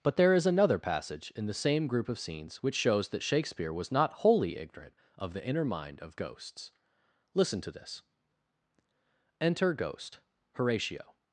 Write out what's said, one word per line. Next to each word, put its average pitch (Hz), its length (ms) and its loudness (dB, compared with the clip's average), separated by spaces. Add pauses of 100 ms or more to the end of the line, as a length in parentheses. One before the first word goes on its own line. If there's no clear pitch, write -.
But 143 120 2
there 180 180 8
is 175 140 4
another 175 320 6
passage 78 560 -4
in 107 100 -4
the 104 80 -4
same 151 340 0
group 120 220 0
of 117 100 -4
scenes 80 380 -10
which 135 200 -4
shows 104 340 2
that - 140 -6
Shakespeare 92 500 -2
was 85 180 -6
not 139 240 2
wholly 147 420 4
ignorant 76 380 -14 (220)
of 92 160 -6
the 95 120 -8
inner 147 200 -2
mind 76 360 -6
of 80 140 -14
ghosts. - 560 -12 (640)
Listen 175 260 0
to 85 100 -10
this: - 320 -16 (1400)
'Enter 175 320 2
Ghost. - 480 -8 (320)
Horatio. 117 600 -2 (180)